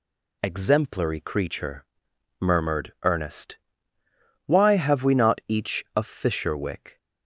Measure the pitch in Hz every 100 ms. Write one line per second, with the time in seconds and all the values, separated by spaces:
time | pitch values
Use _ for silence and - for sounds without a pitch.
0 | _ _ _ _ 101 90 98 147 143 95
1 | 82 78 - 104 90 - 73 67 _ _
2 | _ _ _ _ 90 87 80 78 73 _
3 | 92 85 78 - - - _ _ _ _
4 | _ _ _ _ - 175 208 202 143 143
5 | 135 135 113 - - 110 107 - - -
6 | 107 - 123 - 82 76 71 - - _
7 | _ _